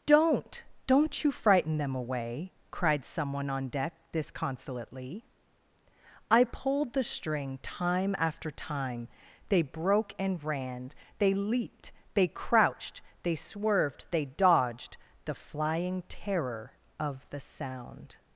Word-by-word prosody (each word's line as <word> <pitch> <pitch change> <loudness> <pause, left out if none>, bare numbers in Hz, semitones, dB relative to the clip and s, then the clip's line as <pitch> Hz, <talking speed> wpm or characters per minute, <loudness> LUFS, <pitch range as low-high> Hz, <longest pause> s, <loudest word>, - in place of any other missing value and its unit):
'Don't! 305 +2 +5 0.2
Don't 285 +5 +5
you 295 - +5
frighten 185 - +4
them 140 -3 -1
away,' 125 +6 -4 0.2
cried 150 -6 +2
someone 140 -3 -3
on 135 -1 -2
deck 145 +6 -2 0.2
disconsolately. 130 - -5 1.0
I 235 +2 +8
pulled 270 +2 -1
the 270 -1 +2
string 145 - -3
time 180 +2 0
after 160 -1 -1
time. 130 -6 -5 0.4
They 190 -5 +6
broke 195 +8 +1
and 190 -3 -1
ran, 130 -4 -4 0.3
they 195 -2 +5
leaped, 215 +5 -2 0.2
they 195 -4 +5
crouched, - - +2 0.2
they 170 -1 +1
swerved, 205 -3 0
they 160 -4 +1
dodged 135 - +3 0.3
the - - -2
flying 165 +4 -2
terror 130 - -3 0.3
of 145 -3 -5
the 145 - -7
sound. 130 -2 -9
155 Hz, 120 wpm, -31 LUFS, 135-195 Hz, 1.0 s, I